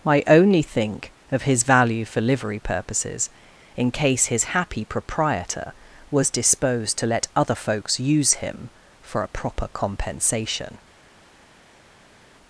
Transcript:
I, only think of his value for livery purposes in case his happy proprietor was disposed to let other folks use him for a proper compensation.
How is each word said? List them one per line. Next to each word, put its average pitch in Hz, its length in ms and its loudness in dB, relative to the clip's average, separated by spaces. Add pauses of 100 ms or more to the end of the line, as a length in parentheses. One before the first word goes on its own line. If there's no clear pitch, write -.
I, 147 220 4
only 175 340 8
think - 500 -4 (200)
of 135 120 -2
his 131 200 2
value 117 420 4
for - 160 -2
livery 113 380 -2
purposes - 720 -4 (480)
in 123 140 0
case 131 340 0
his 120 200 -2
happy 175 380 -4
proprietor - 920 -4 (360)
was 139 200 2
disposed 120 680 0
to - 80 -4
let 113 300 -2
other 143 200 2
folks - 440 -4
use 143 340 2
him - 360 -6 (320)
for - 220 -4
a - 60 -6
proper - 440 -6
compensation. - 1080 -4 (1700)